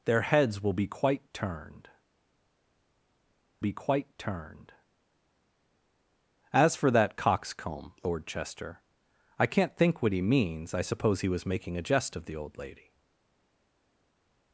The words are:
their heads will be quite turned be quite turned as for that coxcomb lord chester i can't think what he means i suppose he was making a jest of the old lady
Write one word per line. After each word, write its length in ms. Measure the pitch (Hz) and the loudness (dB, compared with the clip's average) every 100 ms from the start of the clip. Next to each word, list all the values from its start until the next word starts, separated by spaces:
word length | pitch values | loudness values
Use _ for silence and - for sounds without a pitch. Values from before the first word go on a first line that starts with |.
their 160 | - 117 | 2 0
heads 420 | 101 151 131 101 | 4 4 4 2
will 100 | 101 | 0
be 140 | 95 101 | 0 -2
quite 440 | - 135 139 _ | 0 0 0 _
turned 560 | - 101 80 80 - - _ _ _ _ _ _ _ _ _ _ _ _ _ _ _ _ _ | -6 -6 -6 -12 -18 -20 _ _ _ _ _ _ _ _ _ _ _ _ _ _ _ _ _
be 140 | 104 | -4
quite 440 | 98 - 139 - - | -2 0 0 -2 -10
turned 560 | - 87 78 - - _ _ _ _ _ _ _ _ _ _ _ _ _ _ _ _ _ _ | -8 -8 -10 -18 -20 _ _ _ _ _ _ _ _ _ _ _ _ _ _ _ _ _ _
as 240 | 131 156 - | 4 4 4
for 140 | 143 | 4
that 240 | 117 104 - | 6 4 2
coxcomb 800 | 110 90 - - 92 71 71 - | 2 2 -2 -10 -10 -10 -12 -6
lord 220 | 90 82 78 | -4 -4 -6
chester 580 | 82 76 - 82 82 _ _ _ _ _ - | -8 -8 -10 -12 -12 _ _ _ _ _ -2
i 80 | 120 | 0
can't 300 | - 180 - | 2 0 2
think 240 | 170 165 | 2 4
what 100 | 110 | 0
he 100 | 95 | 2
means 520 | 92 139 92 80 - | 2 2 2 -4 -6
i 80 | 92 | -4
suppose 400 | - 113 113 95 | -4 0 0 2
he 80 | 98 | 0
was 160 | 90 95 | -2 -2
making 320 | 92 - 87 | -4 -4 -8
a 40 | |
jest 340 | 85 135 - 87 | 0 0 0 -10
of 100 | 82 | -10
the 100 | 78 | -10
old 220 | 73 - | -10 -12
lady 360 | 69 - _ _ _ _ _ _ _ _ _ _ _ _ _ _ _ _ _ | -14 -16 _ _ _ _ _ _ _ _ _ _ _ _ _ _ _ _ _